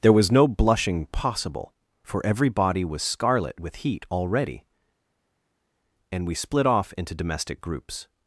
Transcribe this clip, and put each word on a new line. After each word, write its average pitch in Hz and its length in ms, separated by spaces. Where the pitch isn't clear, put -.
There 110 100
was 107 200
no 139 160
blushing 107 600
possible, - 640
for - 240
every 110 240
body 95 340
was 78 200
scarlet 117 580
with 85 180
heat - 320
already, 90 540
and 90 120
we 85 80
split 139 320
off 113 300
into 87 180
domestic 82 460
groups. - 480